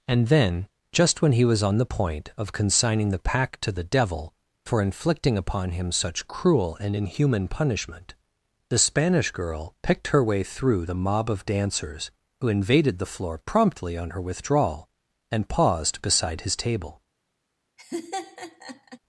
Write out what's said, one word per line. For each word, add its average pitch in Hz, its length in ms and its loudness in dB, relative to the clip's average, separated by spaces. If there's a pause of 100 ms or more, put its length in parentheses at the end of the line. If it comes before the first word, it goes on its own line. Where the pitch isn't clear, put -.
And 120 200 4
then, 101 400 4 (240)
just - 300 2
when 151 120 4
he 123 120 4
was 113 180 2
on 101 140 2
the 123 80 2
point 82 540 -4
of 104 140 -8
consigning 107 580 0
the 98 100 -2
Pack - 420 -2
to 110 100 -2
the 90 120 -4
devil 87 500 -2 (320)
for 113 160 0
inflicting 120 560 0
upon 92 340 -2
him 87 200 -4
such - 360 -4
cruel 101 520 0
and 101 160 -2
inhuman 104 540 0
punishment, - 680 -4 (540)
the 123 80 0
Spanish 156 540 2
girl 82 500 -6
picked - 260 0
her 143 160 4
way 101 200 2
through 104 420 0
the 90 120 -4
mob 101 340 0
of 104 160 -2
dancers 101 680 -4 (300)
who 127 80 0
invaded 107 500 4
the 101 80 -4
floor 82 380 -8
promptly 123 520 0
on 85 140 -6
her 98 100 -8
withdrawal, 92 680 -2 (420)
and 110 180 -2
paused 92 520 0
beside 82 420 -2
his - 140 -4
table. 113 440 -6 (2000)